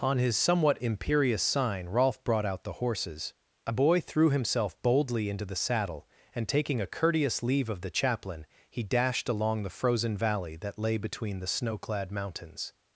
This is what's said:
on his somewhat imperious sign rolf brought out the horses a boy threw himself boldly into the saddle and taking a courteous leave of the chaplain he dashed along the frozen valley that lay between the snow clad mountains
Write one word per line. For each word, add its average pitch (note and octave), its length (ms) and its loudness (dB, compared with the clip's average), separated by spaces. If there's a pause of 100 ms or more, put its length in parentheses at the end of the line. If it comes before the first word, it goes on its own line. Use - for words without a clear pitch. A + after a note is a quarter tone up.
on C3+ 160 2
his B2 180 2
somewhat E3+ 460 2
imperious B2 600 2
sign G#2 440 0
rolf A#2+ 360 0
brought A2 220 2
out F#2+ 180 -2
the F#2 100 -8
horses F#2+ 640 -4 (320)
a A#2+ 40 -2
boy D3 300 4
threw D#3 300 4
himself A#2+ 500 0
boldly A#2+ 480 2
into G2+ 160 -2
the F#2 100 -6
saddle F#2 520 -2 (260)
and A#2 160 -2
taking C#3+ 320 0
a G2 60 -2
courteous D#3+ 560 0
leave B2+ 260 0
of F#2+ 120 -4
the F2+ 100 -4
chaplain G2 560 -2 (200)
he - 140 -6
dashed B2 480 0
along A2 320 0
the G2 80 -4
frozen A#2 480 0
valley F#2+ 380 0
that G2+ 240 -8
lay A2 180 0
between G#2 420 -4
the F2+ 60 -6
snow A2 320 -2
clad G2 340 -4
mountains F#2+ 640 -8 (220)